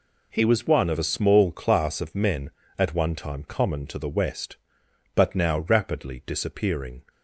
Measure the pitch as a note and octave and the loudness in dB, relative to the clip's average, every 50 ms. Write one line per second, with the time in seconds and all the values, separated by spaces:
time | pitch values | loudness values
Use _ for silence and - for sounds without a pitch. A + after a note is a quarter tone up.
0 | _ _ _ _ _ _ - A3 A3+ A2 A#2+ - - D#3 D#3 C3+ G2 E2+ D#2+ D#2 | _ _ _ _ _ _ -2 2 4 4 4 2 4 2 2 2 2 0 0 -2
1 | E2 - - - G#2 G2 G2+ G#2+ G2+ F2 - - - - A2 F2 D#2 D2+ - - | -2 -4 -2 0 4 6 8 6 6 4 0 -4 0 2 2 2 2 -2 -4 -4
2 | E2 - _ G2 G#2+ G#2 E2 C#2 C#2 C#2 _ _ _ _ _ - F#2+ E2 D#2+ E2+ | -8 -6 _ -2 0 0 0 -2 -6 -10 _ _ _ _ _ -2 -2 0 2 0
3 | D#2+ E2 E2 - - D2+ C#2+ C#2 D2 - - - B2+ F#2+ D#2 D2 C#2 C2 - - | 0 0 -2 -4 -6 -8 -8 -8 -10 -10 -2 -2 -2 -2 -2 -4 -6 -8 -8 -6
4 | D2+ D2 D2+ G2+ F#2 C#2+ - - - - - _ _ _ _ _ _ _ _ _ | -6 -2 -2 -2 -2 -2 -4 -8 -14 -14 -16 _ _ _ _ _ _ _ _ _
5 | _ _ _ - F#2+ - - F#2 F2 E2 D#2 D#2 D#2+ F2 A2 G#2+ G2 - D2+ C#2 | _ _ _ 2 2 4 2 0 0 0 0 -2 0 2 2 0 2 -2 -8 -8
6 | - C2+ C2 B1+ _ - D2+ - - D2 _ - - G2+ E2 C#2+ C2+ A#1+ B1+ B1+ | -6 -10 -12 -10 _ -8 -8 -6 -6 -8 _ -4 -2 -2 -2 -2 -6 -8 -12 -14
7 | _ _ _ _ | _ _ _ _